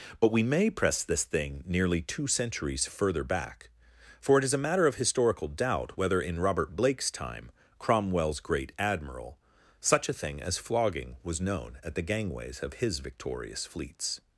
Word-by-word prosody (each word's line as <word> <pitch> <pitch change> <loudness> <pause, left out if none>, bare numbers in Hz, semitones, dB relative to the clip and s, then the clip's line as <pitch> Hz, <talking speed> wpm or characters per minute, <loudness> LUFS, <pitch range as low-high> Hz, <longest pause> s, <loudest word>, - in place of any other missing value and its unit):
But 110 - +6
we 115 0 +5
may 155 - +4
press - - +2
this - - +1
thing 70 -1 -3
nearly 90 -1 +2
two 145 - -4
centuries 80 - +1
further 95 -7 -1
back, 65 - -4 0.5
for 135 - +6
it 135 - +4
is 135 +1 +2
a 140 0 +1
matter 180 +3 +4
of - - +4
historical 125 -1 +3
doubt 75 0 -2
whether, 95 -1 +2
in 85 -1 -4
Robert 95 +1 +1
Blake's 130 0 +2
time, - - -9 0.3
Cromwell's 90 - +2
great 65 - -2
admiral, 80 -11 -3 0.4
such - - +4
a - - +1
thing 75 0 -7
as 90 -1 0
flogging 100 - -1
was 85 0 -4
known 95 -10 -4
at - - -8
the 90 - -2
gangways 105 +1 -4
of - - -6
his 110 - -1
victorious 65 -1 -7
fleets. - - -5
95 Hz, 170 wpm, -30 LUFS, 75-115 Hz, 0.5 s, But